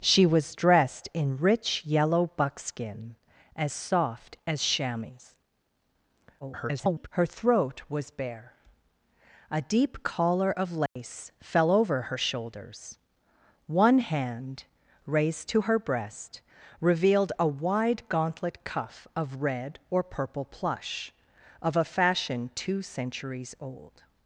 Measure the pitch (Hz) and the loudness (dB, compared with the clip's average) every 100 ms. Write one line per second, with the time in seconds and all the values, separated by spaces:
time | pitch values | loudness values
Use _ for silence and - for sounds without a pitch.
0 | - - 180 160 147 - 175 175 139 - | 2 4 6 6 2 0 6 6 4 -4
1 | - 170 139 135 180 233 - - 151 151 | -10 -4 -2 0 2 2 -2 -6 0 2
2 | 156 170 175 - 143 - - - 110 101 | 2 2 0 0 -2 -2 -14 -10 -10 -10
3 | 113 117 _ _ _ - 151 - - 180 | -14 -16 _ _ _ -6 -6 -6 0 0
4 | 139 117 - - - 151 - - 131 117 | 0 -4 -18 -12 -6 -4 -2 -2 -2 -4
5 | 110 123 - _ _ _ _ _ _ _ | -8 -14 -20 _ _ _ _ _ _ _
6 | _ _ - _ 139 135 - 143 196 165 | _ _ -20 _ -14 -8 -4 0 0 0
7 | - - 175 - 233 233 139 - - 147 | -4 0 0 2 2 4 2 -4 -8 -8
8 | 139 - 131 113 117 _ _ _ _ _ | -6 -8 -8 -8 -18 _ _ _ _ _
9 | _ _ _ - _ 156 139 220 277 - | _ _ _ -20 _ -4 0 2 2 -2
10 | - - 170 180 190 - 185 170 151 123 | -6 0 2 4 0 0 -4 -2 -2 -4
11 | 120 - - _ - 170 165 202 214 135 | -14 -16 -18 _ 0 4 6 4 4 0
12 | 120 127 - 123 113 107 95 - - - | -2 -4 -4 -4 -8 -12 -14 -16 -18 -20
13 | _ _ _ _ _ _ - 160 220 262 | _ _ _ _ _ _ -2 4 6 6
14 | 233 156 123 117 131 139 - _ _ _ | 4 -2 -2 -6 -10 -12 -16 _ _ _
15 | - 151 156 160 - 220 208 226 - 180 | -2 0 2 -2 0 0 2 -2 0 -4
16 | 202 - - - _ - - - 165 165 | -4 -14 -18 -20 _ -20 -20 0 2 4
17 | 190 196 196 - 165 139 170 208 226 233 | 4 4 2 0 0 0 -2 0 2 0
18 | - 160 160 - 175 - - - 113 - | 0 0 0 -2 -6 -6 -6 -6 -6 -14
19 | - 170 147 131 143 127 131 - _ 180 | -10 -6 -6 -2 -2 -2 -6 -12 _ -2
20 | 180 - 135 143 135 - 175 123 - - | -2 -6 -4 -6 -10 -6 -4 -4 -6 -10
21 | - _ _ _ - - 165 165 160 - | -12 _ _ _ -20 -4 0 2 0 2
22 | 180 180 - 123 120 - - 196 190 - | 2 2 -2 -4 -4 -6 -4 -6 -6 -6
23 | 127 - 135 127 123 - 135 131 - _ | -6 -6 -8 -8 -10 -12 -14 -14 -18 _
24 | _ _ | _ _